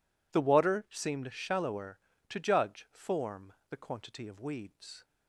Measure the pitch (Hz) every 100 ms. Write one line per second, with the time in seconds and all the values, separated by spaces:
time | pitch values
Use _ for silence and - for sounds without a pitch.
0 | _ _ _ 170 135 143 170 196 - -
1 | 156 139 127 - - 185 156 101 98 98
2 | _ _ _ 196 185 185 104 - - -
3 | - 180 117 98 98 - _ 151 - 120
4 | - - 107 98 135 139 98 _ - -
5 | _ _